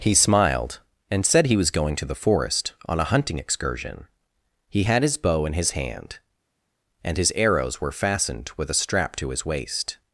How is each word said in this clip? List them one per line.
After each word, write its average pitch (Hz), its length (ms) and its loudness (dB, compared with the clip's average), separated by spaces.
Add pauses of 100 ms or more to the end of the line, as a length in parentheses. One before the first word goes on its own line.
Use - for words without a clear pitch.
He 104 140 4
smiled 76 640 4 (320)
and 98 120 0
said 160 220 4
he 120 120 4
was 90 120 2
going 76 280 0
to - 80 -6
the 69 100 -6
forest - 580 0 (140)
on 82 120 -2
a 80 120 0
hunting 139 260 0
excursion. - 680 -6 (640)
He 104 140 2
had 113 200 2
his 147 160 0
bow 80 300 2
in 78 80 -4
his 85 160 0
hand, 57 480 -8 (840)
and 85 140 -2
his 85 180 2
arrows 82 460 2
were 71 100 -4
fastened 98 640 -4
with 76 140 -4
a 78 100 0
strap - 360 -2
to 69 140 -4
his 65 140 -6
waist.' - 560 -6 (140)